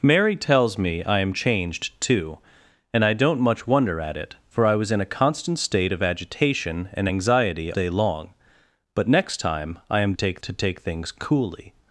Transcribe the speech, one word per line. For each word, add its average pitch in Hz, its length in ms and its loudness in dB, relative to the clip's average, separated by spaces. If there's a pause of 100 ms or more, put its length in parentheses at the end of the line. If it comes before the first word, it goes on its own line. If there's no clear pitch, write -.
"Mary 185 320 4
tells 127 440 2
me 87 240 -2
I 104 160 2
am 95 120 0
changed 92 680 -4
too; 80 380 0 (520)
and 113 140 2
I 107 80 2
don't 135 260 0
much 120 280 0
wonder 117 340 2
at 78 160 -6
it, - 180 -10 (120)
for - 180 0
I 107 80 4
was 107 180 -2
in 107 80 2
a 98 120 -4
constant 156 480 -2
state 92 320 0
of 90 100 -4
agitation 90 960 -2
and 98 120 0
anxiety 95 680 0
day 90 180 0
long: 90 460 -2 (580)
but 104 160 0
next 170 300 2
time 80 400 -4 (100)
I 104 120 2
am 101 120 2
take 92 300 -2
to 101 100 -10
take 92 280 -2
things 82 300 -6
coolly." - 640 -4 (160)